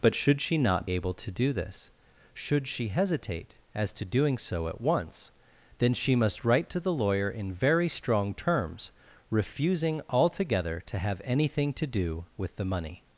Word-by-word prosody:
But 115 - +6
should 145 0 +4
she 165 - +2
not 110 -12 +2
able 90 0 -1
to 100 +2 -9
do 130 +9 +1
this, - - -6 0.4
should 145 -2 0
she 120 -4 -1
hesitate 110 - -2 0.2
as 105 -2 -1
to - - -5
doing 130 +6 +2
so 85 -6 -2
at - - -7
once, - - -1 0.5
then 120 0 +4
she 130 +1 +3
must 110 0 +2
write 120 +7 +4
to 180 - -2
the 185 +1 0
lawyer 100 - +1
in 100 -5 -6
very 160 - +3
strong 105 -9 0
terms, 170 -6 -1 0.4
refusing 155 - 0
altogether 125 - +2
to - - -5
have 100 0 -2
anything 145 +2 +1
to 155 - -2
do 85 - -3
with 95 -3 -6
the 105 - -3
money. 90 -2 -5
120 Hz, 175 wpm, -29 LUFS, 95-145 Hz, 0.5 s, But